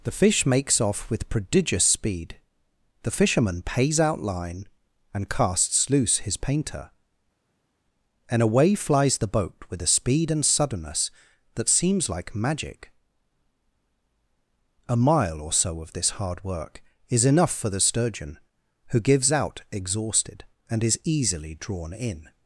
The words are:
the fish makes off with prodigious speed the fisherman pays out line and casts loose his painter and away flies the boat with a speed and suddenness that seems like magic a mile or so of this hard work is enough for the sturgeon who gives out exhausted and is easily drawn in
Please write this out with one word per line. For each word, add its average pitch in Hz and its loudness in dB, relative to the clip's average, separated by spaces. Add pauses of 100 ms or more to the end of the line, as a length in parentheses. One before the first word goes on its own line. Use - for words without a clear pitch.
the - -6
fish 208 4
makes 135 2
off 104 0
with - -4
prodigious 117 2
speed - -2 (640)
the 117 -4
fisherman 101 2
pays 151 0
out 156 2
line 90 -6 (480)
and 101 -4
casts - 0
loose 131 2
his - -6
painter 135 -4 (1400)
and 117 2
away 131 4
flies 139 2
the 113 0
boat 95 -2
with 90 -8
a - 0
speed 147 0
and 156 0
suddenness 90 -2 (440)
that 113 -2
seems 185 2
like 90 -8
magic 120 -6 (2000)
a 120 0
mile 120 2
or 78 -6
so 82 -2
of 80 -16
this - -4
hard 92 -6
work 90 -8 (280)
is 120 2
enough 151 4
for - -4
the 95 -4
sturgeon 107 -2 (540)
who 120 2
gives 135 4
out 131 -2 (100)
exhausted 101 -4 (280)
and 113 0
is 113 0
easily 95 -2
drawn 85 -8
in 92 -8 (140)